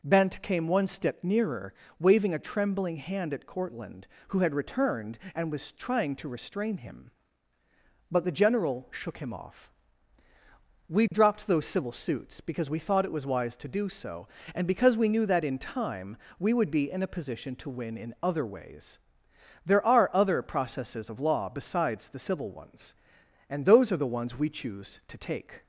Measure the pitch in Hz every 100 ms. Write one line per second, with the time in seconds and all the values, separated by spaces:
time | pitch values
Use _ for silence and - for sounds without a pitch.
0 | 143 190 190 - - 180 165 190 190 -
1 | 160 - 175 220 202 113 95 - - _
2 | 180 220 196 156 - 208 202 196 185 160
3 | 147 196 170 135 - 185 185 120 98 92
4 | - - - 190 175 143 135 - 269 123
5 | 107 117 190 165 165 147 - - - 254
6 | 156 135 151 123 - 202 214 185 120 62
7 | - _ _ _ _ _ _ _ _ _
8 | _ 170 170 151 208 240 160 123 131 -
9 | - - 135 104 - - - _ _ _
10 | _ _ _ _ - - _ _ - 165
11 | 226 208 214 208 - 165 - 190 123 -
12 | - 147 - - - 160 143 156 - 196
13 | 190 156 135 127 120 - 135 196 202 -
14 | 104 85 - - - - 175 185 254 226
15 | 220 220 208 180 151 131 - 262 196 98
16 | 95 110 - - 190 240 185 147 143 185
17 | 185 185 135 113 139 127 147 123 113 110
18 | 117 - 180 160 117 95 - 73 - -
19 | _ _ _ _ - - 165 202 220 247
20 | 196 185 196 151 - 147 131 - 117 117
21 | 107 110 151 135 98 131 - 185 151 113
22 | - 135 - 170 113 82 78 - - _
23 | _ _ _ _ _ 143 139 233 247 165
24 | 131 120 120 123 151 - 120 98 98 -
25 | - - - 147 - -